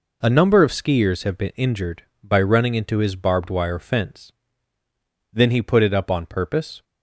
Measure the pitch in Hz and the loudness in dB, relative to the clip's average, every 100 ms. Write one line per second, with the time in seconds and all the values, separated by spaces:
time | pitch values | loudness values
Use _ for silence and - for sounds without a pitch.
0 | _ _ 117 127 190 202 147 - - 135 | _ _ 2 4 4 4 4 0 -2 0
1 | 101 90 104 95 98 - 127 107 90 85 | 0 0 -6 -6 -8 -4 -4 -4 -6 -8
2 | _ _ 104 101 98 113 123 113 104 107 | _ _ 0 0 4 2 2 -4 -2 -2
3 | 107 92 92 92 87 92 87 87 - 123 | -2 -2 -2 -2 -2 -4 -4 -6 -4 -4
4 | 87 - - _ _ _ _ _ _ _ | -4 -12 -20 _ _ _ _ _ _ _
5 | _ _ _ 113 123 120 110 120 107 98 | _ _ _ 0 2 2 0 2 2 0
6 | - 90 90 98 90 156 - - _ _ | -2 -6 -6 -6 -4 -4 -6 -18 _ _